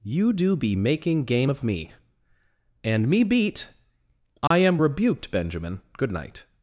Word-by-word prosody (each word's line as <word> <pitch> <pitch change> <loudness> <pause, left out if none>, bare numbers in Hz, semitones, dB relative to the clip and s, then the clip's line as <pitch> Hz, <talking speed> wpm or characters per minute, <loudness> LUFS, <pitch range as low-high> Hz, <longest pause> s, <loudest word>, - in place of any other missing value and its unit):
"You 180 - +1
do 190 0 +2
be 115 - -1
making 150 - 0
game 125 +3 +2
of 140 -1 -3
me, 95 -8 -3 0.9
and 110 +1 +1
me 205 +10 +5
beat." 230 -2 +1 0.7
"I 170 - +4
am 180 -3 +4
rebuked, 175 - +1
Benjamin. 85 +2 -5 0.2
Good - - -1
night." - - -10
145 Hz, 145 wpm, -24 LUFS, -, 0.9 s, me